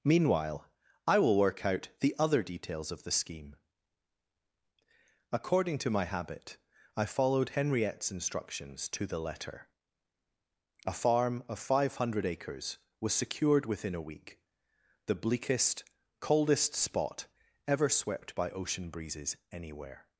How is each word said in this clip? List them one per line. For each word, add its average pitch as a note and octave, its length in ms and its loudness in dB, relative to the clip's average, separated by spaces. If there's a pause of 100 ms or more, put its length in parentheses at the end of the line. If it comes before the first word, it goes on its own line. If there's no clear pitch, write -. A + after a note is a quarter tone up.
Meanwhile G#2 640 4 (400)
I F#3+ 120 6
will A#2+ 180 6
work G2 280 4
out F#2+ 240 0 (120)
the C#3+ 180 2
other D3+ 240 4
details E2+ 480 -6
of E2+ 120 -8
the E2+ 80 -8
scheme." D2+ 440 -4 (1800)
According F3 480 2
to B2+ 120 0
my G2+ 140 4
habit F2 520 -6 (400)
I G#2+ 80 2
followed C3 460 2
Henriette's C3+ 600 0
instructions D2 760 -8
to - 180 -4
the F2 120 -4
letter. - 500 -8 (1160)
A F#2+ 80 -2
farm B2 560 2
of G#2 100 -6
five C3+ 380 2
hundred G#2+ 300 0
acres D#2 520 -6 (220)
was A2 140 0
secured D3 520 2
within G#2 280 -4
a E2+ 80 -6
week, - 380 -14 (680)
the G2+ 100 2
bleakest, A#2+ 680 0 (360)
coldest D3+ 540 4
spot - 520 -4 (400)
ever C#3+ 240 2
swept - 480 -4
by F2 160 -2
ocean F#2 380 -6
breezes D#2 480 -8 (140)
anywhere. D2 560 -12 (120)